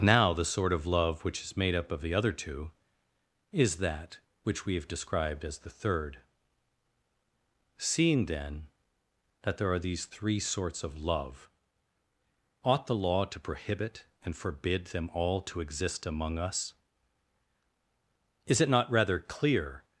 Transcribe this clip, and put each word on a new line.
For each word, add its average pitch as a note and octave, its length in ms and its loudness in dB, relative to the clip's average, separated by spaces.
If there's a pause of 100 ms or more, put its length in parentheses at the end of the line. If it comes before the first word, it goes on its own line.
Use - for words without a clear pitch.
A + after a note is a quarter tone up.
Now G#2 320 8
the E2+ 120 2
sort F#2 280 2
of E2 140 -2
love E2+ 360 2
which - 200 -4
is - 120 -12
made F#2+ 200 2
up E2+ 160 -2
of D#2 100 -4
the E2 120 -2
other G#2+ 180 2
two D#2 400 -8 (800)
is A#2+ 260 2
that E2 400 -4 (240)
which - 240 -4
we G2 80 0
have E2+ 140 -4
described D#2 580 -4
as D2+ 140 -8
the - 100 -14
third. D#2 480 -2 (1600)
Seeing D#3+ 480 2
then D2+ 400 -6 (760)
that - 160 -2
there F#2+ 120 2
are F2+ 80 2
these F2+ 260 -2
three G#2 340 -2
sorts F#2 440 -4
of D#2 160 -8
love, D2+ 500 -2 (1120)
ought C3+ 240 2
the B2 80 0
law F#2+ 300 2
to - 140 -12
prohibit - 680 -6 (200)
and E2+ 100 -4
forbid F2+ 520 -2
them E2+ 260 -4
all F2 280 2
to - 200 -6
exist D2 440 -4
among D#2+ 340 -2
us? - 340 -4 (1700)
Is C3 120 4
it E3 100 6
not B2 200 4
rather G#2 300 4
clear E2 640 0 (180)